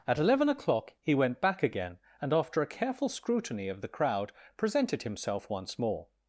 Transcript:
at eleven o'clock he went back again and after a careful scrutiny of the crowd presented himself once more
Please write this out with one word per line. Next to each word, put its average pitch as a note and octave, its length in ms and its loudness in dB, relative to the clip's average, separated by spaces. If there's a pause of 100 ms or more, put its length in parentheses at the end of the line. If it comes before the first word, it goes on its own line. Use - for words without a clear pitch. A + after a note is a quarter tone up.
at B2+ 100 2
eleven C4+ 320 4
o'clock D3 500 0
he - 140 0
went C3 280 2
back C3+ 200 2
again F#2+ 380 -2 (200)
and C#3 140 0
after D#3 300 2
a D3 40 -2
careful C4 440 -2
scrutiny A2 580 -2
of F#2+ 140 -6
the A2+ 80 -8
crowd G#2 420 0 (240)
presented A3 460 0
himself G#2 480 -4
once F#2+ 280 -6
more G#2 300 -2 (200)